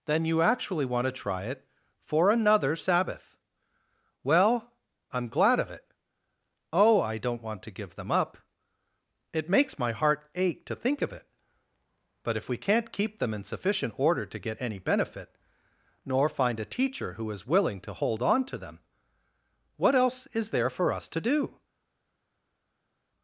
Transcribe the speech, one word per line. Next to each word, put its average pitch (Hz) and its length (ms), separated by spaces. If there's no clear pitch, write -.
Then 160 200
you 160 160
actually 175 440
want 123 200
to 131 60
try 95 340
it 139 220
for 170 320
another 208 440
Sabbath! 175 640
Well, 202 500
I'm 123 160
glad 190 320
of 101 100
it. - 160
Oh, 208 280
I 113 160
don't 120 260
want 107 200
to 110 80
give 98 220
them 98 180
up; 165 280
it 156 160
makes 185 300
my 120 140
heart 147 420
ache 180 320
to 113 100
think 277 280
of - 100
it; - 140
but 113 120
if - 140
we 123 80
can't 226 340
keep - 280
them 117 120
in 104 120
sufficient 120 560
order 143 260
to 98 200
get 110 160
any 110 180
benefit, 156 580
nor 135 240
find 120 320
a - 140
teacher 247 400
who 107 180
is 101 120
willing 131 360
to 101 120
hold 117 300
on 240 220
to 127 120
them, 82 220
what 240 220
else 254 300
is - 240
there 123 200
for 156 220
us 95 160
to - 100
do? 262 400